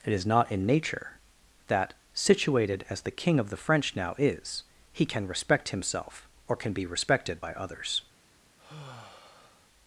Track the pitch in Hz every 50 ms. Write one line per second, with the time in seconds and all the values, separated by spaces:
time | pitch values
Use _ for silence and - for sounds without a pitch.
0 | - 117 107 95 90 104 110 117 117 - 110 95 95 107 135 160 156 - - -
1 | - - - - - - _ _ _ _ _ _ _ - 110 98 92 - - -
2 | _ _ - - - - 202 - - 160 139 120 110 98 98 98 - - 101 -
3 | - 98 - - - 180 165 139 107 101 92 - - - 156 151 135 - - 104
4 | 90 87 - - 143 135 85 - - - - - - _ - - - - - -
5 | 160 - - 113 101 92 90 - - - 151 131 - - - 98 90 - - 87
6 | 85 - - - - - - - - - 123 - - 117 92 95 92 85 87 -
7 | - - 139 123 - - 87 87 - 82 82 - 98 87 82 - - - - -
8 | - - _ _ _ _ _ _ _ _ _ _ - - 151 156 143 135 123 117
9 | 113 - - - - - - - - - _ _ _ _ _ _ _